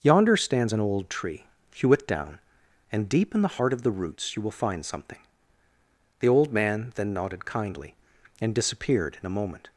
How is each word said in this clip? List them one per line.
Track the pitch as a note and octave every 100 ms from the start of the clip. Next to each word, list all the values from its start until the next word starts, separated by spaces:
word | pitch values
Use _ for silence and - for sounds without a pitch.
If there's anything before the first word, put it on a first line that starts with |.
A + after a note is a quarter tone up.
Yonder | C#3+ F3 A3
stands | G#3+ - B2+ A#2
an | A2
old | G#2 G2+ F#2
tree: | - F2+ D2+ _ _ _
hew | - B2+
it | C#3 -
down, | D#2+ D2 D#2+ _ _ _ _ _
and | G#2+ G2+
deep | D3 G#3
in | A3
the | G3+ -
heart | B2+
of | B2+
the | B2
roots | F#2+ E2+ - - -
you |
will | G#2+ -
find | A2 F2
something." | D#2 D#2 - - _ _ _ _ _ _ _ _ _ _
The | B2
old | C3 D3+
man | A2 G#2+ G#2+ A#2+
then | - G#2
nodded | F#2+ F#2+ F#2
kindly, | - A#2+ G#2 D2+ C#2+ _ _ _ _ _
and | A2+
disappeared | A2+ - - - B2 D2+ -
in | F#2
a | G2
moment. | G2+ D#2+ -